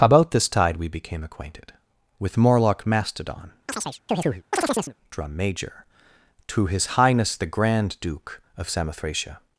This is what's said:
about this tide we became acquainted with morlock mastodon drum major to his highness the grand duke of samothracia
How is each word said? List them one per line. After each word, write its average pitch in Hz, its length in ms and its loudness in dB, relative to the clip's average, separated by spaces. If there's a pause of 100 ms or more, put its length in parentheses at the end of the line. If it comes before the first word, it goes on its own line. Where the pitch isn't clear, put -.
about 143 300 8
this - 180 2
tide 85 280 2
we 82 100 -6
became 80 360 -8
acquainted - 500 -16 (460)
with 98 160 -4
morlock 117 520 4
mastodon 107 640 -4 (1600)
drum 76 260 -6
major - 480 -4 (640)
to 104 200 0
his 92 180 -2 (100)
highness 123 400 4
the 95 100 -4
grand 107 540 0
duke - 420 -8 (160)
of 87 120 -8
samothracia 78 680 -6 (200)